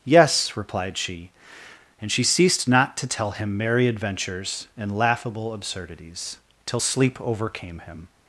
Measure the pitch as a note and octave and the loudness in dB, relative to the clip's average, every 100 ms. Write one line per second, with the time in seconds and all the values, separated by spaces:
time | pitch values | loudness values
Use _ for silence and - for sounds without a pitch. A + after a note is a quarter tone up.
0 | - D#3+ D3+ - - - G2+ G2+ F#2 F2+ | 8 8 8 4 -2 -6 -4 -4 -4 -6
1 | - F2 F2 _ - - - - _ _ | -8 -8 -14 _ -20 -20 -20 -20 _ _
2 | G#2 - A#2+ - F3+ - - B2+ C#3 - | -2 0 2 4 4 4 4 6 4 -2
3 | C3 - G#2 G#2 G#2 G2+ A2+ A#2+ B2 A2 | -6 -4 -4 -4 -4 -2 0 4 2 2
4 | G#2 G2 - F#2 F#2+ - - - G#2 G2+ | -4 -4 -6 -6 -8 -10 -12 -8 -4 0
5 | A#2 A#2+ B2 A2 A2 A2 - G2 E2+ E2 | 0 0 -4 -8 -8 -8 -10 -10 -12 -14
6 | E2 F2+ - - _ _ - A#2+ - - | -16 -12 -12 -14 _ _ -6 -2 0 2
7 | C3 - A#2 G#2+ A2 - F2+ E2 - D#2+ | 2 2 -4 -2 -4 -6 -12 -14 -14 -16
8 | F2 _ | -18 _